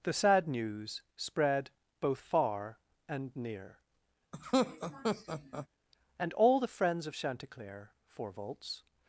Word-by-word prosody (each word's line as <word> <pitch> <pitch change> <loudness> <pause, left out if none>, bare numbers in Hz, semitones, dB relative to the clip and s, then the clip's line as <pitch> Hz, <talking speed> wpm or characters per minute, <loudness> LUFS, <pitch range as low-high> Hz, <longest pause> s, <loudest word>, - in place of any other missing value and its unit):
The 170 - 0
sad 195 -3 +7
news 110 -5 -4
spread 140 -3 +1 0.3
both 135 -3 +1
far 110 - 0 0.3
and 135 -4 -6
near, 110 -6 -9 2.4
And 175 -1 -2
all 245 +5 +8
the 245 - 0
friends 170 -6 0
of 150 - -7
Chanticleer, 105 -7 -7 0.2
four - - -9
volts - - -8
140 Hz, 105 wpm, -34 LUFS, 110-170 Hz, 2.4 s, all